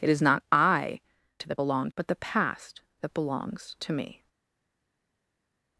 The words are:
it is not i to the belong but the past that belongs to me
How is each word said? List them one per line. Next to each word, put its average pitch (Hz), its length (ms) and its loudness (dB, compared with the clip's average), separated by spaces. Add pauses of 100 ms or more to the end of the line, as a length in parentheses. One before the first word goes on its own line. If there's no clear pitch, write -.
it 147 80 0
is 147 120 2
not 139 300 4
i 156 480 4 (380)
to - 100 -12
the 147 80 -4
belong 139 380 -2
but 175 120 -6
the 175 80 -2
past - 680 -4 (180)
that - 140 -8
belongs - 680 -6
to - 120 -6
me - 300 -8 (1600)